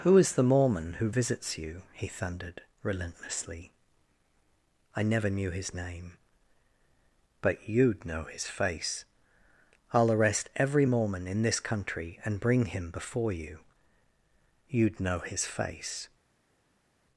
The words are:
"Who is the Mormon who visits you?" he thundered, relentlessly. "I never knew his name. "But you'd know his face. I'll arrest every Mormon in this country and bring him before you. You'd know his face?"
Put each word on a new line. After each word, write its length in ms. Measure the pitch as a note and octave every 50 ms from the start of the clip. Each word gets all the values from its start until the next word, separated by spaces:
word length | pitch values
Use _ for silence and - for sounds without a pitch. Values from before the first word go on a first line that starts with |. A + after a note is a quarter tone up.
| -
"Who 140 | F3 F#3+
is 140 | F#3+ F3 -
the 100 | - -
Mormon 520 | B2+ B2 C3+ C#3 C3+ C3 G#2+ E2 D#2+ E2+ E2+
who 180 | - A2+ G#2+
visits 480 | G#2+ B2+ A#2+ - A#2 - - - -
you?" 260 | - D#2+ D#2 D#2+ F#2 - -
he 160 | - - G#2+
thundered, 540 | F#2 - - F#2+ F2+ F2 F2+ F2+ F2 - - - _ _ _ -
relentlessly. 880 | A#2 F#2+ F#2 F2+ E2+ E2 - - - - - - - E2+ E2+ F2 - _ _ _ _ _ _ _ _ _ _ _ _ _ _ _ _ _ _ _ _ _ _ _ _ _
"I 80 | A2 G#2
never 260 | G#2+ A2+ A2+ G#2+ G2+
knew 220 | G2 G2 G2 F#2
his 240 | E2+ F#2+ F#2 - -
name. 380 | F2+ F2 F2 F2 E2+ F2+ F2 F2 _ _ _ _ _ _ _ _ _ _ _ _ _ _ _ _ _ _ _ _ _ _ _ _ _
"But 260 | - G2+ F2 - -
you'd 380 | - G#2 A#2+ C3 B2 G#2 - -
know 180 | E2+ D#2+ D#2+ D2+
his 240 | - - - -
face. 560 | - - - G2 F#2 E2+ D#2 - - - - - _ _ _ _ _ _ _ _ _ _ _ _ _ _ _ _ _
I'll 220 | - A#2+ A#2 A2+ A2
arrest 380 | G#2+ A2 G#2+ A2 - - - _
every 300 | - C#3 C#3 C#3+ D3 C#3
Mormon 420 | B2+ B2 A#2 A2 G2+ G2 F2+ F2+
in 160 | F2+ F#2+ G#2+
this 180 | A2+ A2+ - -
country 600 | - - A#2 G#2 F#2+ - - F2+ E2 E2+ F#2+ - -
and 160 | A2 G#2 G2
bring 260 | - A#2+ B2 B2+ A#2
him 260 | E2 - G2 F2 E2
before 400 | - F#2 - - - B2 A2+ A2
you. 300 | F#2+ E2 D#2 D2+ D#2 - _ _ _ _ _ _ _ _ _ _ _ _ _ _ _ _ _ _ _ _ _
You'd 320 | _ - A#2 A2 G#2+ - -
know 180 | F#2+ F#2 F2+
his 300 | E2+ - - G2 F#2 -
face?" 600 | - - - G#2 F2 E2 - - - - - - - _ _ _ _ _ _ _ _ _ _ _ _ _ _ _ _ _ _ _ _ _